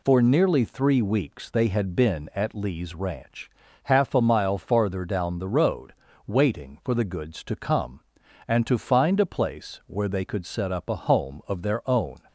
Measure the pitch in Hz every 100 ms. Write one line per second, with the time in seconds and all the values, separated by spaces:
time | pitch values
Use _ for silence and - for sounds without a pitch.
0 | - 131 120 143 185 156 110 - 139 135
1 | 101 104 82 - - 117 113 98 98 90
2 | 120 80 73 - 107 104 101 85 87 82
3 | 95 71 - - - _ _ _ - 135
4 | 135 131 117 113 98 98 - 117 104 92
5 | 87 92 87 87 95 127 147 64 64 _
6 | _ _ - 110 143 87 69 69 - 120
7 | 101 85 78 - - 110 - 151 64 65
8 | _ _ _ - - 117 117 120 - 139
9 | 156 196 190 - 85 76 - - _ 95
10 | 101 95 95 101 - - 95 92 - 104
11 | - 123 69 73 - 95 104 110 - 127
12 | 78 - _